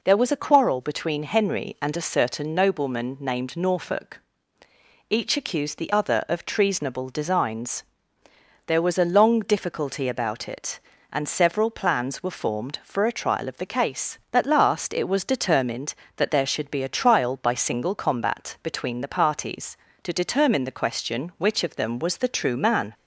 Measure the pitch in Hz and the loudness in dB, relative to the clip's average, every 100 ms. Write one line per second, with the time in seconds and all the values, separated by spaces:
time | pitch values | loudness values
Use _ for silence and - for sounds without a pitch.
0 | - 208 240 285 - 285 226 127 - - | 4 4 4 0 4 6 6 0 -2 -4
1 | 165 151 151 220 208 110 - - 147 160 | -4 -4 0 2 2 0 -4 -4 -4 -4
2 | - 147 120 - 147 165 196 180 139 120 | -2 2 0 0 -4 2 2 2 -2 -2
3 | 123 139 139 123 127 165 185 180 - - | -4 -4 -4 -2 -4 -2 0 0 -2 -6
4 | - - _ _ _ _ - _ _ _ | -6 -20 _ _ _ _ -20 _ _ _
5 | _ 233 226 294 - 156 151 - 165 208 | _ -2 0 -4 -2 -4 -4 -6 0 0
6 | - 113 - 175 - - 196 185 139 127 | 2 0 0 -4 -2 2 2 2 -4 -4
7 | 131 151 151 185 123 113 123 - - _ | -6 -6 0 0 0 -2 -6 -10 -12 _
8 | _ _ _ _ _ _ - 160 175 175 | _ _ _ _ _ _ 0 2 2 2
9 | 175 185 226 233 196 208 175 - 143 - | 4 6 6 4 2 0 0 -4 -6 -2
10 | 127 123 113 113 - - - - _ _ | -4 0 -2 -4 -8 -8 -10 -12 _ _
11 | _ 147 151 - 170 208 226 - - 139 | _ -6 -4 2 2 4 -2 0 0 0
12 | 127 - 180 - 120 107 127 - - - | -2 -4 -8 -4 -4 -2 -6 -10 -6 0
13 | 220 - 131 104 117 - 185 254 180 131 | 0 0 -2 -2 -4 -8 -6 -2 -2 -2
14 | - - _ 247 262 302 127 156 - - | -10 -10 _ 0 2 4 4 2 -4 -4
15 | 120 190 - 262 - 147 123 117 151 - | 0 -2 0 -2 2 2 2 -4 -8 -10
16 | - - 170 147 135 - 139 143 131 - | -20 -4 2 2 0 -2 -4 -4 -4 2
17 | 247 147 123 131 120 123 - 123 143 208 | 6 6 4 0 -2 0 -2 -2 -2 -2
18 | 165 123 110 - - - 165 - 131 120 | 0 0 -2 -4 -10 -10 -8 -4 -4 -4
19 | 139 - 160 151 - - - - _ _ | -6 2 2 2 -6 -8 -12 -16 _ _
20 | - 165 - 269 294 165 131 - 120 - | -6 -2 0 2 4 2 0 -2 -2 -2
21 | - 117 170 _ 196 - 170 - 113 120 | -4 -4 -4 _ -2 0 -4 -2 -4 -2
22 | 165 - 247 - 143 123 208 202 104 - | -4 -2 -2 0 -2 2 2 2 -2 -10